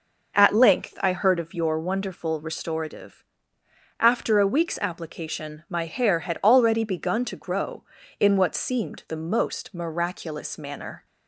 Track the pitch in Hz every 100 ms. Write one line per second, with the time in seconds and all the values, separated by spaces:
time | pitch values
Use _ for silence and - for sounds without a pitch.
0 | _ _ _ - 202 214 240 180 - -
1 | 190 180 190 175 160 170 165 156 170 190
2 | 190 175 165 160 160 - - 160 156 104
3 | 98 _ _ _ _ _ _ _ _ _
4 | 233 247 - 208 202 262 339 - 185 165
5 | 165 - 160 - 156 151 _ 170 165 -
6 | 240 165 - - 202 254 226 226 226 180
7 | 180 208 247 - - 190 131 - _ -
8 | - _ 202 196 180 - - 254 160 135
9 | _ 160 160 220 160 - - 170 170 160
10 | 175 185 165 - - - 143 147 110 165
11 | _ _